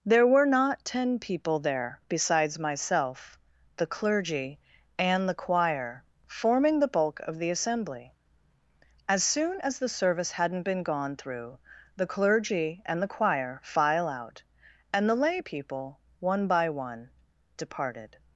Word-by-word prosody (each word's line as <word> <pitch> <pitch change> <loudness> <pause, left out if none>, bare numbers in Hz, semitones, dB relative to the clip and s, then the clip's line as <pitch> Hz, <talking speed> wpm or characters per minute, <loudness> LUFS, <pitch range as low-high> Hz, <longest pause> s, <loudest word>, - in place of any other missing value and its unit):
There 230 +3 +7
were 275 +3 +7
not 270 0 +3
ten 250 -1 -1
people 165 -6 -2
there 135 -4 -3
besides 160 -2 +2
myself, 145 -4 -2 0.4
the 170 - +1
clergy 160 -9 -2 0.4
and 185 +1 +2
the 180 - -1
choir 150 -9 0 0.2
forming 265 +7 +3
the 285 - +4
bulk 155 - 0
of 160 - -8
the 170 +1 -1
assembly. 175 - -3 0.9
As 195 -1 +3
soon 335 - +2
as 275 -4 -3
the 255 - -1
service 180 -4 0
hadn't 175 +1 -1
been 185 -2 -2
gone 140 -3 -3
through, 125 -2 -10 0.4
the 185 -1 -1
clergy 200 -4 +1
and 165 +3 -2
the 200 - 0
choir 135 - 0
file 160 +2 +2
out, 120 -6 -9 0.5
and 200 +2 +3
the 225 - +4
lay 330 +7 +1
people 135 - -9 0.2
one 195 +2 0
by 170 -3 +3
one 125 -5 -8 0.5
departed. - - -7
175 Hz, 140 wpm, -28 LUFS, 145-210 Hz, 0.9 s, There